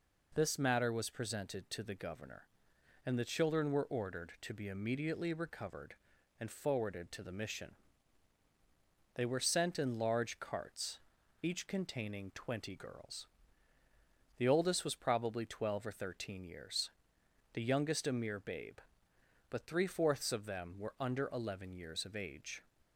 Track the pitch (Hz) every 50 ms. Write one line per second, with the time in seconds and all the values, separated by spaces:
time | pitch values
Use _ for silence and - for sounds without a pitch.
0 | _ _ _ _ _ _ - 147 156 - - - 139 127 123 120 123 120 113 113
1 | 110 - - - 120 104 113 104 98 90 - 98 95 _ - - 107 104 98 -
2 | - 87 80 - - 65 58 - - _ _ _ _ _ _ _ _ - - -
3 | _ 131 127 120 120 - - - 165 156 156 160 151 147 139 143 143 - 139 123
4 | 101 95 90 85 85 - - - - - 117 104 104 101 98 98 104 113 127 135
5 | 151 160 156 - 170 170 160 160 170 160 - - 107 92 80 73 73 - - _
6 | _ _ - _ _ _ _ _ 117 107 - - - 147 139 127 110 104 92 90
7 | 87 - - - 98 90 92 98 110 104 - - - - - - - _ _ _
8 | _ _ _ _ _ _ _ _ _ _ _ _ _ _ _ _ _ _ _ _
9 | _ _ _ - 123 117 127 127 - - - 170 170 180 170 - 143 131 120 110
10 | 113 113 113 120 117 - - _ - - - 98 - - _ - - - - -
11 | - - _ _ _ _ _ _ - 165 175 - - - - 190 180 - - 127
12 | 110 107 104 101 98 95 - - - - 123 107 - - 95 - - - - -
13 | - - - - - _ _ _ - - - _ _ _ _ _ _ _ - -
14 | - _ _ _ _ _ - - 120 123 139 160 170 180 180 - - 151 - _
15 | - 135 120 117 120 117 107 117 113 - - - 113 107 104 104 110 110 98 -
16 | 101 95 87 - - - 101 92 92 85 82 76 64 - - - - - _ _
17 | _ _ _ _ _ _ _ _ _ _ - 120 117 117 131 143 147 151 151 -
18 | - 151 127 120 117 107 104 101 - 107 90 76 55 52 - - - - _ _
19 | _ _ _ _ _ _ _ _ _ _ - 120 - - 151 175 196 180 - -
20 | 160 156 143 - - - 127 110 104 104 95 92 87 87 90 98 101 107 - _
21 | 135 127 127 135 139 - - 127 113 107 95 95 98 92 92 90 87 80 85 -
22 | - 98 101 104 98 80 69 76 - - - - - _ _ _ _ _ _